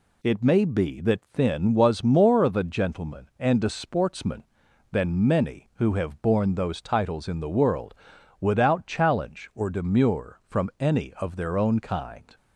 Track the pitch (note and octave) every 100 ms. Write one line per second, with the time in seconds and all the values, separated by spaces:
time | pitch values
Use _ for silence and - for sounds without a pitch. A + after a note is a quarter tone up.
0 | _ _ A#2+ G#2 B2 F#3 G3 A2 E2+ C2
1 | F#2+ G#2 _ - B2+ D2+ G2+ A2+ A#2 A2
2 | A#2 C#3+ G#3+ A#3+ D3 G2+ F2 F#2+ F#2 E2+
3 | D#2+ D2+ C2+ _ B2+ B2 G#2 - - F3
4 | F3+ - F#2+ - - _ _ _ _ G#2
5 | F2+ F2 A2+ D#3+ F2+ - _ _ A#2 G2
6 | D#2+ D2+ A2+ A2 G2 F2+ F2+ E2 - A#2
7 | F#2 D#2+ D2+ E2+ D2+ G2 C#3 D2+ G#1+ -
8 | - - _ _ G2+ G2+ C3 E3+ - -
9 | D#3+ A#2+ C2 - - - G2+ F2+ F2+ G#2+
10 | C3 D#2+ A#1+ - _ A2 F#2+ _ C#3+ D3
11 | C3 - F#2 F2+ E2 F#2 G#2+ A3+ - -
12 | B2 A2+ - _ _